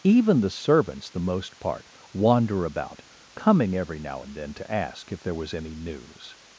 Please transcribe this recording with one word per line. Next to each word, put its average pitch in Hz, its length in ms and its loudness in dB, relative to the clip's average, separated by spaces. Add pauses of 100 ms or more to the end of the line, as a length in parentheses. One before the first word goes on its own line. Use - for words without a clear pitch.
Even 214 380 6
the 98 80 2
servants 113 600 0
the - 100 -8
most 92 400 -4
part - 280 -6 (240)
wander 104 540 2
about, 73 380 -8 (320)
coming 131 400 4
every 82 240 -4
now 69 240 -10
and 67 120 -16
then 73 200 -12
to - 180 -10
ask 92 400 -4
if 90 80 -8
there 90 140 -6
was 80 200 -6
any 80 220 -8
news. 80 600 -14 (220)